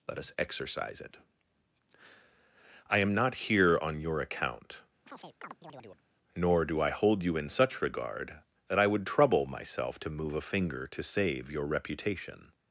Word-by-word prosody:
Let -, -, -7 dB
us -, -, -4 dB
exercise -, -, -3 dB
it. -, -, -16 dB, 1.7 s
I 100 Hz, -, +5 dB
am 100 Hz, 0 st, +3 dB
not 125 Hz, +4 st, +1 dB
here 95 Hz, -6 st, +6 dB
on 75 Hz, 0 st, -4 dB
your 80 Hz, 0 st, -3 dB
account, -, -, -5 dB, 1.6 s
nor 85 Hz, -1 st, +3 dB
do 80 Hz, 0 st, -2 dB
I 75 Hz, -, +2 dB
hold 105 Hz, -3 st, +3 dB
you 85 Hz, -2 st, 0 dB
in 75 Hz, -2 st, -4 dB
such 130 Hz, -, +3 dB
regard -, -, -5 dB, 0.3 s
that 95 Hz, -, +1 dB
I 100 Hz, -, +8 dB
would 100 Hz, -1 st, 0 dB
trouble 145 Hz, -, +5 dB
myself 65 Hz, -2 st, -6 dB
to -, -, -6 dB
move 75 Hz, -1 st, -6 dB
a 75 Hz, -, -2 dB
finger 80 Hz, -10 st, -3 dB
to -, -, -9 dB
save 65 Hz, +2 st, -1 dB
your 75 Hz, -1 st, -4 dB
reputation. 75 Hz, -, -5 dB
85 Hz, 150 wpm, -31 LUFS, 75-100 Hz, 1.7 s, I